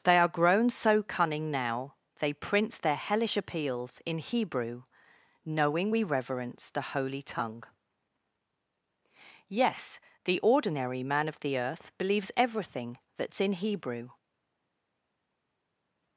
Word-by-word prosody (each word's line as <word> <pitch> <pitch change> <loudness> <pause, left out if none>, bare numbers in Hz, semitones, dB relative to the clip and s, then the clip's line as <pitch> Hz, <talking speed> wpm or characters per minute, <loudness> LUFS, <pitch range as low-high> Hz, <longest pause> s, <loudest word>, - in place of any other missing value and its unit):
They 180 0 +8
are 175 0 +8
grown 180 +7 +5
so 215 -3 +4
cunning 155 -5 0
now 130 0 -2 0.2
they 150 -1 +1
print 205 +9 0
their 155 -3 +3
hellish 210 +6 +1
appeals 140 -11 -3
in 165 -1 -2
Hebrew, 130 - -3 0.6
knowing 155 +5 +1
we 225 0 +3
reverence 130 - -3
the 145 0 -5
Holy 135 0 -2
Tongue." 115 -3 -5 1.9
"Yes, - - +1 0.2
the 180 0 +2
ordinary 135 - +2
Man 145 +3 +1
of 155 - -8
the 140 -3 -1
Earth 130 +7 -5
believes 195 +1 0
everything 175 - 0 0.2
that's - - -4
in 195 +1 +3
Hebrew. 170 - -4
155 Hz, 115 wpm, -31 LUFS, 130-200 Hz, 1.9 s, They